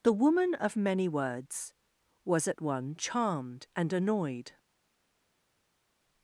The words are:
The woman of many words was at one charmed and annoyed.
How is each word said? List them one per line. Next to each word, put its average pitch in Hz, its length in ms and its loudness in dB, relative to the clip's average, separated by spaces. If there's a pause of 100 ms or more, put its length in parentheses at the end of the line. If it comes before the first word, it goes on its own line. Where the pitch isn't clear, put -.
The 233 100 6
woman 330 420 4
of 208 200 -4
many 190 320 2
words 135 680 -4 (500)
was 170 220 2
at - 120 -4
one 139 360 -4
charmed 151 800 -4
and 170 160 0
annoyed. 180 600 -2 (1700)